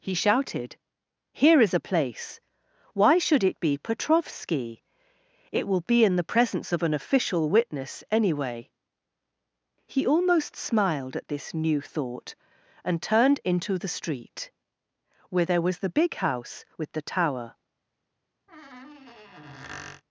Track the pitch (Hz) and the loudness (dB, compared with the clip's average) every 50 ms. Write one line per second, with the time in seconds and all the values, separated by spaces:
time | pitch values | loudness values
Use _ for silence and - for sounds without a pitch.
0 | _ 190 185 - - 208 214 269 269 - - 139 120 120 - _ _ _ _ _ | _ -4 -4 0 2 2 2 2 0 -2 -6 -8 -8 -8 -12 _ _ _ _ _
1 | _ _ _ _ _ _ _ - 254 320 330 294 233 180 - 170 - - 190 170 | _ _ _ _ _ _ _ 4 6 6 8 8 6 4 2 -2 -2 0 0 0
2 | 143 127 - - - - - - _ _ _ _ _ _ _ _ _ _ _ 196 | 0 -2 -4 -10 -14 -14 -14 -18 _ _ _ _ _ _ _ _ _ _ _ 4
3 | 196 247 320 370 - - 311 247 196 185 - _ - 156 143 139 - - 226 - | 4 6 6 4 4 2 2 4 4 0 0 _ 0 0 0 0 -2 -6 -6 -4
4 | - - 311 339 330 - - - - - 170 139 120 117 113 _ _ _ _ _ | 2 2 2 2 2 -2 -14 -16 -6 -4 -4 -2 -2 -6 -10 _ _ _ _ _
5 | _ _ _ _ _ _ _ _ _ _ - - - 202 196 180 170 - 240 233 | _ _ _ _ _ _ _ _ _ _ -4 -4 0 0 0 0 2 2 4 4
6 | 226 196 180 180 170 - - 226 247 240 - 160 - - 175 165 175 160 151 143 | 4 4 4 0 0 0 2 2 2 2 0 -6 -2 -2 -2 0 0 0 0 -2
7 | - - - 262 - - 196 170 156 151 170 - - _ - 139 135 143 - - | 0 0 0 0 0 0 -2 0 0 2 2 2 2 _ -6 -8 -8 -8 -12 -16
8 | - _ 220 226 220 190 151 143 139 127 120 117 123 _ _ _ _ _ _ _ | -6 _ 0 2 2 2 0 0 -2 -4 -4 -8 -12 _ _ _ _ _ _ _
9 | _ _ _ _ _ _ _ _ _ _ _ _ _ _ _ _ _ _ - 269 | _ _ _ _ _ _ _ _ _ _ _ _ _ _ _ _ _ _ -4 -2
10 | - 247 294 339 370 359 349 330 - - - - - - 233 214 202 185 160 143 | 2 2 2 2 2 2 2 2 0 -4 -12 -14 -6 -2 0 2 2 2 0 -2
11 | 131 131 - 151 _ - 147 143 - - - 160 156 160 156 143 - - - 160 | -4 -6 -8 -8 _ -6 -8 -8 -8 -6 -4 -2 0 0 0 0 -2 -4 -6 -6
12 | 135 123 123 - _ - - _ _ _ _ _ _ _ _ - _ 180 175 165 | -6 -6 -8 -12 _ -16 -20 _ _ _ _ _ _ _ _ -8 _ -4 -4 -2
13 | - - 220 220 247 277 285 - _ 185 180 180 - - 190 180 - 180 - - | -2 0 2 4 4 4 2 2 _ 0 0 0 0 -2 -4 -4 -4 -6 -8 -6
14 | - 175 143 123 - - _ - - - _ _ _ _ _ _ _ _ _ _ | -6 -6 -6 -6 -8 -14 _ -14 -14 -14 _ _ _ _ _ _ _ _ _ _
15 | _ _ _ _ _ _ 185 180 175 165 175 175 165 180 180 - - 185 - 294 | _ _ _ _ _ _ 0 0 2 2 2 2 2 0 -2 -2 -4 -2 2 2
16 | 339 339 - - 202 160 131 123 120 - - - - _ _ - 160 - - 156 | 0 0 0 -2 -2 -2 -2 -2 -6 -10 -16 -18 -20 _ _ -8 -8 -6 -6 -8
17 | - - - 190 175 151 135 127 117 113 - _ _ _ _ _ _ _ _ _ | -8 -4 0 0 0 0 0 -4 -8 -10 -12 _ _ _ _ _ _ _ _ _
18 | _ _ _ _ _ _ _ _ _ 403 349 302 302 277 262 254 262 294 294 285 | _ _ _ _ _ _ _ _ _ _ -20 -20 -20 -20 -20 -20 -20 -20 -20 -20
19 | 262 254 226 214 214 208 190 165 151 143 131 127 131 120 52 50 - - - 50 | -20 -20 -20 -20 -20 -20 -20 -20 -20 -20 -18 -18 -16 -14 -12 -12 -12 -14 -16 -18
20 | _ _ | _ _